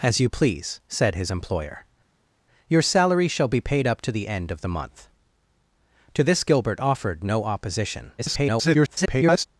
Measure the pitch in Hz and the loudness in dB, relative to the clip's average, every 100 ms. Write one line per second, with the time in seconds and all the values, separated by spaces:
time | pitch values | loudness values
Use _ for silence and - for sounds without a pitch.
0 | 127 117 123 - 147 76 - - _ - | 2 2 0 2 0 0 -10 -14 _ 0
1 | 113 85 90 92 - 90 73 - _ _ | 0 0 -4 -4 -4 -6 -6 -14 _ _
2 | _ _ _ _ _ _ _ 165 151 190 | _ _ _ _ _ _ _ 2 4 2
3 | 180 180 180 - 135 123 - 143 127 113 | 4 2 0 0 2 2 0 0 0 -2
4 | - 110 101 101 85 85 92 85 69 - | -4 -4 -4 -6 -6 -6 -4 -4 -6 -16
5 | - _ _ _ _ _ _ _ _ _ | -20 _ _ _ _ _ _ _ _ _
6 | _ - 143 180 - 143 113 98 135 135 | _ 0 2 2 2 2 2 -2 -2 0
7 | 104 80 101 110 107 101 107 92 104 - | -4 -4 -2 -2 -2 -4 -4 -4 -4 -6
8 | 57 - - - 143 113 156 151 147 - | -14 -10 -6 -2 0 0 2 4 2 0
9 | - 127 165 175 - | -2 2 4 2 0